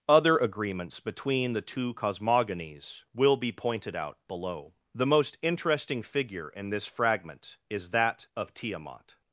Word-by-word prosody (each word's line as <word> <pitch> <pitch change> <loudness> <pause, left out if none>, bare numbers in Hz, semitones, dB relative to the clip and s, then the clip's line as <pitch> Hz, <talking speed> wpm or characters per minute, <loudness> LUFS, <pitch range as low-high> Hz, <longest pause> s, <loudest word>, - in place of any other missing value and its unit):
Other 160 +2 +9
agreements 95 - -2
between 130 -3 -1
the 105 - -1
two 125 +1 -4
cosmogonies 100 -8 -1
will 135 +3 +6
be 120 -2 -2
pointed 115 -3 -4
out - - -5
below. 90 -1 -7 0.2
The 125 +3 +1
most 150 0 +4
interesting 155 -6 +1
figure 110 - -4
in 100 0 -9
this 105 0 -2
fragment 110 -9 -1
is 100 -4 -6
that 115 +1 +2
of - - -6
Tiamat. - - -8
115 Hz, 140 wpm, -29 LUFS, 100-130 Hz, 0.2 s, Other